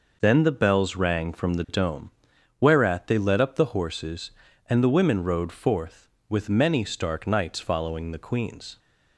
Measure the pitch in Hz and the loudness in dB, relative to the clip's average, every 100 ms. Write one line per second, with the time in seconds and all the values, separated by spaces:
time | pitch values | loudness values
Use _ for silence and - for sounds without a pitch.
0 | _ _ 107 135 160 131 104 98 95 92 | _ _ 4 4 4 2 2 4 0 0
1 | 90 85 82 - 90 87 82 - 90 71 | 0 0 -4 -4 -2 -2 -2 -2 -2 -4
2 | - _ _ _ _ _ 135 156 107 90 | -14 _ _ _ _ _ 4 6 4 0
3 | - 113 101 98 135 - 156 101 85 - | 0 0 2 2 0 0 -2 -2 -6 -6
4 | 80 82 - - _ _ _ 120 123 151 | -10 -10 -14 -20 _ _ _ 2 4 2
5 | 185 101 87 85 85 - 135 95 82 - | 2 0 0 -2 -4 -4 -2 -2 -6 -16
6 | _ _ _ 107 - 104 160 151 98 - | _ _ _ -6 -2 0 2 0 -4 -6
7 | 87 80 - 104 82 - - 82 82 80 | -6 -4 -2 -2 -2 -8 -4 -4 -4 -6
8 | 82 82 - 123 110 - - - _ _ | -8 -10 -6 -6 -6 -10 -20 -20 _ _
9 | _ | _